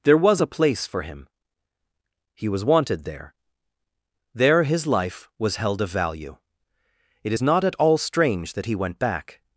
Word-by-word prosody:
There 145 +1 +8
was 195 +2 +4
a 165 - +3
place 150 - 0
for - - -6
him. 75 -4 -15 1.1
He 110 - -6
was 100 -1 -3
wanted 140 - +2
there. - - -12 1.0
There 150 +8 +5
his 160 +2 -1
life 90 -10 -2
was 110 -4 -1
held 100 -1 -3
of 100 - -2
value. 80 -5 -5 0.8
It 110 +1 -3
is 115 - -1
not 165 +8 +3
at 190 - +1
all 160 +1 +4
strange 125 - -1
that - - -7
he 115 -2 -2
went 95 -2 -6
back. - - -4
115 Hz, 170 wpm, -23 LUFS, -, 1.1 s, There